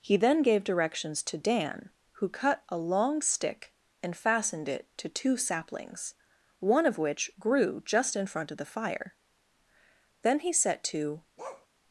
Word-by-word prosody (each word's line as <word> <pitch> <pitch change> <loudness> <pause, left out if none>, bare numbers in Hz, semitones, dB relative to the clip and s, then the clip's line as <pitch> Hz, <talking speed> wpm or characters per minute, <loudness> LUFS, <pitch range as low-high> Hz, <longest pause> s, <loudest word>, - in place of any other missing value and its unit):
He 205 - +4
then 260 +9 +5
gave 220 -7 +5
directions 160 -5 -1
to - - -4
Dan, 220 +9 -1 0.2
who 195 - -2
cut 275 +9 0
a 175 - -4
long 200 - +1
stick - - 0 0.3
and 175 -1 -6
fastened 220 -9 +1
it 135 - -5
to - - -7
two 265 -1 0
saplings, 240 -10 -4 0.4
one 235 - +5
of 245 - +1
which 150 -2 -1
grew 235 +6 +2
just 235 +4 +2
in 200 -1 -1
front 160 -4 -6
of 150 - -10
the 145 - -7
fire. 220 +9 -6 1.1
Then 250 +6 +4
he 350 +3 -2
set 340 - +4
to 150 -1 -3
205 Hz, 155 wpm, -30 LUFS, 165-245 Hz, 1.1 s, then